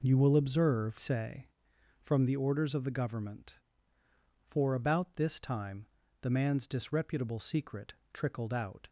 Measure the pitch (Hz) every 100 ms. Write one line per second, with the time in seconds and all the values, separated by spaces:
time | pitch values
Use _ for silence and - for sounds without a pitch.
0 | 131 131 139 147 139 139 165 117 110 -
1 | - 123 113 127 - _ _ _ _ _
2 | - 143 131 135 135 143 151 143 131 127
3 | 123 113 104 101 - - _ _ _ _
4 | _ _ _ _ _ 151 135 131 131 160
5 | 180 - 156 - - 117 101 98 107 _
6 | _ _ 127 127 139 143 - 127 - 151
7 | 160 147 117 113 - 160 - 101 - -
8 | _ - 147 - 113 120 104 - -